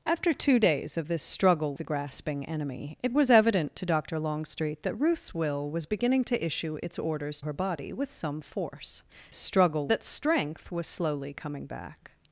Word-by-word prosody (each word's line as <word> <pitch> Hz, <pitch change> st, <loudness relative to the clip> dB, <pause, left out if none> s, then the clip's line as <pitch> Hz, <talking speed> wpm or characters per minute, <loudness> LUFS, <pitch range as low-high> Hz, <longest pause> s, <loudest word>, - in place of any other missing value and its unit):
After 335 Hz, +1 st, +2 dB
two 275 Hz, -2 st, +5 dB
days 155 Hz, -7 st, +2 dB
of 165 Hz, -3 st, -2 dB
this 170 Hz, -3 st, -1 dB
struggle 155 Hz, -6 st, +3 dB
the 160 Hz, -, -7 dB
grasping 145 Hz, -1 st, -3 dB
enemy, 145 Hz, -2 st, -6 dB
it 250 Hz, -, +1 dB
was 285 Hz, -1 st, +4 dB
evident 220 Hz, -, +6 dB
to 185 Hz, -, -5 dB
Doctor 160 Hz, -1 st, 0 dB
Longstreet 155 Hz, 0 st, -3 dB
that -, -, -3 dB
Ruth's 330 Hz, +2 st, +1 dB
will 145 Hz, -4 st, -2 dB
was 165 Hz, 0 st, -3 dB
beginning 245 Hz, +7 st, +2 dB
to 240 Hz, -8 st, 0 dB
issue 155 Hz, -1 st, -3 dB
its 175 Hz, 0 st, -5 dB
orders 150 Hz, -2 st, -3 dB
her 150 Hz, 0 st, -5 dB
body 175 Hz, -4 st, -4 dB
with 280 Hz, +1 st, -4 dB
some 155 Hz, -, -4 dB
force, -, -, -4 dB, 0.3 s
struggle 155 Hz, -6 st, +3 dB
that 225 Hz, -, +3 dB
strength 190 Hz, -, +1 dB
was 170 Hz, -1 st, -3 dB
slowly 145 Hz, -4 st, -1 dB
coming 145 Hz, -1 st, -8 dB
back. -, -, -12 dB
160 Hz, 175 wpm, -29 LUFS, 150-200 Hz, 0.3 s, evident